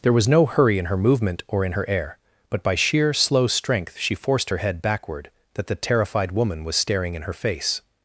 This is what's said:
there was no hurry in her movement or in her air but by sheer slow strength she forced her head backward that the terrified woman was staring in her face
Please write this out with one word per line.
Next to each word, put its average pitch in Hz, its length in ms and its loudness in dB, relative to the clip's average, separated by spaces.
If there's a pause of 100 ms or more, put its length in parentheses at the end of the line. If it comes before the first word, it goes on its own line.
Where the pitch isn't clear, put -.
there 123 100 4
was 113 140 4
no 156 200 6
hurry 113 320 2
in 90 60 -2
her 95 120 -2
movement 104 500 2
or 98 160 -2
in 92 100 -2
her 95 180 -2
air 82 280 -4 (320)
but 98 140 -4
by 95 100 2
sheer 151 380 2
slow 127 360 2
strength - 500 -2
she - 160 -4
forced - 380 -2
her 92 80 -2
head 87 240 -2
backward 82 500 -4 (220)
that - 140 -6
the 104 80 -2
terrified 104 560 0
woman 92 340 -2
was 80 100 -4
staring 90 400 -2
in 80 60 -10
her 82 120 -8
face - 480 -4 (220)